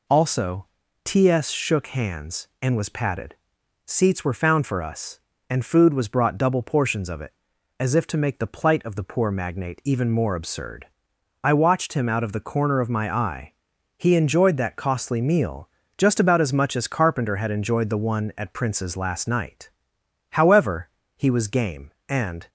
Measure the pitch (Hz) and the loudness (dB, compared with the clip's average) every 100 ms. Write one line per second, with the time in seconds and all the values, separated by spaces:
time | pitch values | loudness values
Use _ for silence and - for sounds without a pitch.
0 | _ 147 160 - 92 92 - _ _ _ | _ 2 4 0 -2 -4 -10 _ _ _
1 | - 196 190 165 - - - 151 - 131 | 0 4 6 4 0 -8 0 -2 0 -4
2 | 107 82 73 - - _ 131 120 101 - | -4 -4 -8 -12 -14 _ -2 -2 -2 -4
3 | 110 90 - - _ _ _ _ - - | -4 -4 -10 -16 _ _ _ _ -10 2
4 | 185 180 147 117 160 160 - 92 78 - | 2 2 -2 0 2 2 0 -4 -6 -10
5 | - - _ _ _ 131 - 165 170 135 | -16 -18 _ _ _ -4 2 6 6 4
6 | 107 123 117 98 131 127 - 151 135 107 | -2 0 0 0 -2 -2 0 0 0 -2
7 | 87 78 76 _ _ _ _ _ 131 156 | -6 -8 -12 _ _ _ _ _ 0 0
8 | - 156 147 - 113 - 156 160 113 101 | 0 -2 -2 -2 -8 -2 0 0 -2 -8
9 | 95 - 110 95 90 87 87 85 143 127 | -6 -2 -2 -2 -6 -6 -10 -8 -4 -2
10 | 120 113 113 87 80 - 60 57 - _ | 0 0 0 -4 -6 -10 -10 -14 -20 _
11 | _ _ _ _ 143 147 165 185 - 147 | _ _ _ _ 0 4 4 2 -2 -2
12 | 120 117 113 107 - 147 143 135 117 113 | 0 0 -2 -6 -4 -2 0 0 0 -2
13 | 107 104 107 67 69 _ _ _ _ _ | -2 -2 -2 -6 -14 _ _ _ _ _
14 | 180 175 151 160 190 139 117 - 139 127 | 2 4 4 4 4 2 -4 -2 -2 -2
15 | - 117 123 170 95 67 - _ _ - | -2 -2 0 0 0 -6 -16 _ _ 2
16 | 202 - 185 170 143 139 139 123 - - | 2 4 4 4 2 0 0 -2 -6 2
17 | 160 151 110 98 107 104 104 117 110 107 | 2 2 -2 -2 -2 -4 0 0 0 -2
18 | 110 107 107 - 107 - 117 98 92 95 | -2 -2 -4 -6 -10 -4 -4 -4 -6 -4
19 | 92 87 - 120 80 _ - _ _ _ | -6 -4 -4 -4 -4 _ -20 _ _ _
20 | _ _ _ - 165 208 123 85 - _ | _ _ _ 2 6 6 4 -4 -8 _
21 | _ _ 139 120 104 127 107 71 71 _ | _ _ 0 2 0 -2 -2 -6 -16 _
22 | - 139 101 85 - | -6 -4 -4 -6 -12